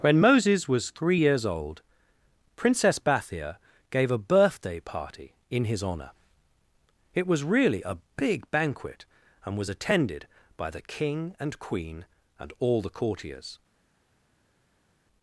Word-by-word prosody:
When 150 +2 +6
Moses 205 - +7
was 125 -8 0
three 175 +2 +1
years 145 -7 +4
old, 80 -7 -5 0.7
Princess 235 -6 +3
Bathia 95 - -1 0.3
gave 130 -1 +1
a 125 - +1
birthday 105 - +3
party 70 - -11
in 125 -1 -1
his 110 -3 -3
honor. 85 -8 -6 1.0
It 180 +1 +1
was 170 -5 +1
really 225 - +3
a 95 - -7 0.2
big 140 - -1
banquet 150 -4 -2 0.4
and 100 +1 -7
was 100 -1 -4
attended 100 - -1 0.3
by - - -5
the - - -12
king 155 +4 -5
and 145 0 -6
queen 80 -1 -8 0.3
and 70 +4 -14
all 120 -3 +2
the 95 - -7
courtiers. 110 -6 -7
130 Hz, 130 wpm, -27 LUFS, 100-165 Hz, 1.0 s, Moses